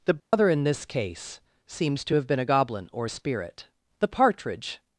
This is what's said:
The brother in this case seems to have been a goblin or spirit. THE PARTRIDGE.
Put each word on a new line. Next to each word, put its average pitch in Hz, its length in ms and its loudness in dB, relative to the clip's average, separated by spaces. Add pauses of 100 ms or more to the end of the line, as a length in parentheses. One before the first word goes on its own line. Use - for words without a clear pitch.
The 185 100 4
brother 208 340 2
in 147 140 2
this 147 200 0
case - 580 -6 (260)
seems 143 380 -2
to 151 100 2
have 147 120 2
been 131 140 0
a 127 60 -2
goblin 131 500 0
or 117 160 -4
spirit. 110 640 -6 (320)
THE 208 80 2
PARTRIDGE. 185 720 0 (180)